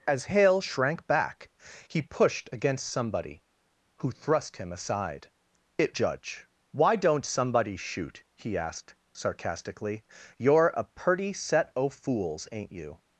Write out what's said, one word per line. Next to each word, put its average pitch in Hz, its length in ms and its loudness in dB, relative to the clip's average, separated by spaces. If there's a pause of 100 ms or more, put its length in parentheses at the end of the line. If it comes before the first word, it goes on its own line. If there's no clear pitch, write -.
As 135 180 0
Hale 190 360 6
shrank 143 440 0
back, - 460 0 (360)
he 165 140 -2
pushed - 500 0
against 135 380 -2
somebody 92 540 -4 (540)
who 135 140 -2
thrust - 460 -2
him 90 160 -8
aside. 90 560 -4 (480)
It - 160 0
judge: - 580 -4 (240)
"Why 165 240 4
don't 160 300 2
somebody 117 500 0
shoot?" - 480 -8 (100)
he 107 220 -6
asked 82 400 -8 (160)
sarcastically. 101 920 -6 (340)
"You're 151 300 6
a - 160 -2
purty 190 500 -2
set - 420 0
o' 135 140 0
fools, 95 600 -4
ain't 107 200 -10
you? 78 280 -12 (200)